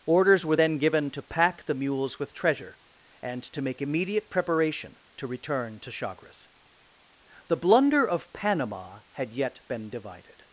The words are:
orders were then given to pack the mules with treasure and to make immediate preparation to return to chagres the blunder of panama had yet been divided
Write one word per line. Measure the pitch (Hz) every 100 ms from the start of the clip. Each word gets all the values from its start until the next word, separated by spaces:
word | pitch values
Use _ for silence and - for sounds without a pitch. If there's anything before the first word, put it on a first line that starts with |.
orders | - 170 190 190
were | 170
then | 156 160 151
given | 151 156 143
to | 143
pack | - 165 170 -
the | -
mules | 131 139 135 135 -
with | 139
treasure | - 170 131 92 - _ _ _ -
and | 123 123
to | - -
make | 135 127
immediate | 143 156 185 208 -
preparation | 185 170 160 156 147 80 - _ -
to | 127
return | 127 - 139 113 107
to | -
chagres | - 110 92 - - - _ _ _ _ _ _ _ _ - -
the | 160
blunder | 175 233 277 294 240
of | 170 -
panama | - 208 185 120 98 90 101 _
had | - 123
yet | 117 131 - _
been | 120 107
divided | 120 101 90 - - -